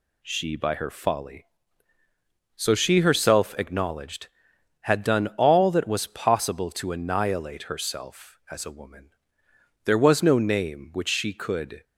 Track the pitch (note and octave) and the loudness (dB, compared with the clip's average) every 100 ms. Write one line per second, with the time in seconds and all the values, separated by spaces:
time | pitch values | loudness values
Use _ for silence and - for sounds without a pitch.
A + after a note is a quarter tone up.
0 | _ _ - - D#2+ D#2 D2+ D2+ D#2 - | _ _ -10 -8 -6 -4 -4 -4 -8 -4
1 | - D2 C2+ C#2 _ _ _ _ _ _ | -4 -4 -8 -18 _ _ _ _ _ _
2 | _ _ _ _ _ - - G#2+ - F3+ | _ _ _ _ _ -6 0 0 4 4
3 | E3+ C#3+ - G#2+ G2 - F#2+ F2+ F2+ D2+ | 4 2 4 4 4 -6 -6 -4 -4 -6
4 | D2 - - _ _ _ _ _ - G#2 | -12 -16 -18 _ _ _ _ _ -2 0
5 | G#2 A2 G#2 - C3 E3+ F#3+ E3+ - G#2+ | 2 0 0 2 4 6 4 0 -2 -6
6 | - - - A#2 - F2+ F2 - F#2+ E2+ | -6 -2 2 2 0 -4 -6 -6 -6 -6
7 | F2 F#2 G#2 F#2 D2+ D2 - C#2+ - C#2+ | -2 -2 0 -2 -6 -12 -10 -8 -8 -8
8 | C2 - - _ - - - D2 C2+ C2 | -14 -18 -20 _ -18 -14 -12 -14 -20 -20
9 | C#2 _ _ _ _ _ _ _ - A2 | -20 _ _ _ _ _ _ _ 0 4
10 | C#3+ D3+ E3+ B2+ G#2+ G2+ E2+ D2 C#2+ E2+ | 6 6 4 4 2 0 -2 -8 -10 -6
11 | F2 - G#2+ - - F2+ C#2+ - _ | -4 -4 -4 -6 -6 -6 -6 -14 _